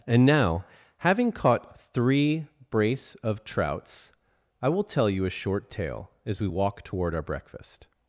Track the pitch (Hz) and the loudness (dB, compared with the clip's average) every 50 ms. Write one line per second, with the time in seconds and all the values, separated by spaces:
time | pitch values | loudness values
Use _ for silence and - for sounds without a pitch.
0 | _ - 117 120 127 135 151 151 120 87 80 95 - - - - _ _ _ _ | _ 4 4 6 6 6 6 6 4 2 0 -2 -6 -10 -20 -20 _ _ _ _
1 | - 170 196 226 247 233 - - - 190 - 208 - - - - _ _ - 127 | 0 0 2 2 2 0 -2 2 4 4 4 4 0 -10 -20 -20 _ _ -2 0
2 | 120 127 135 143 147 147 151 160 151 - _ _ 127 _ - 110 107 110 135 131 | 2 4 4 4 2 2 0 -2 -6 -12 _ _ -14 _ 0 2 2 2 0 -2
3 | - - - - - 113 104 104 _ - - - 87 73 73 - - - - - | -6 -14 -16 -6 -4 -4 -4 -4 _ -6 -2 -2 -2 -2 -4 -6 -8 -14 -18 -18
4 | - - _ _ _ _ _ _ _ _ _ _ 123 135 165 196 208 - - 151 | -18 -20 _ _ _ _ _ _ _ _ _ _ -2 -2 0 -2 -4 -2 0 0
5 | 117 104 98 95 95 92 - - - 101 95 101 - _ - - 90 71 60 55 | 0 2 2 0 -2 -2 -4 -4 -4 -4 -4 -4 -6 _ -8 -8 -6 -6 -6 -10
6 | - - _ _ _ 123 101 - 107 95 82 92 98 101 - - - - - 92 | -12 -16 _ _ _ -8 -6 -4 -4 -4 -2 -2 -2 -2 -4 -8 -14 -8 -6 -4
7 | 87 85 80 80 76 - 76 69 _ - - - - - - - - _ _ _ | -4 -2 -4 -4 -6 -6 -8 -10 _ -16 -20 -18 -18 -18 -20 -20 -20 _ _ _
8 | _ | _